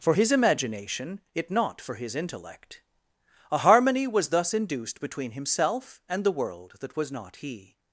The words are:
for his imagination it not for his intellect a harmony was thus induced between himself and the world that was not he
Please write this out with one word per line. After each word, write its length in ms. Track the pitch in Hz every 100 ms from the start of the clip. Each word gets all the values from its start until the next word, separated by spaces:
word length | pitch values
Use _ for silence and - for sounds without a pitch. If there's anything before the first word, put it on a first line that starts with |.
for 140 | -
his 180 | 160 226
imagination 880 | 269 233 151 123 104 101 - 143 196 _
it 160 | 165 165
not 300 | 202 180 -
for 160 | - 110
his 180 | 120
intellect 680 | 127 175 107 85 - _ - _ _ _ _ _ _ _
a 60 | 147
harmony 500 | 165 233 254 262 269
was 220 | 214 147
thus 260 | 165 175
induced 460 | 220 208 135 113 -
between 320 | 139 - 127
himself 680 | 113 139 - 165 247 - - _
and 140 | 185
the 160 | 196 156
world 360 | 113 87 90 -
that 160 | 131
was 160 | - 147
not 260 | 131 92 -
he 420 | 147 113 98 _ _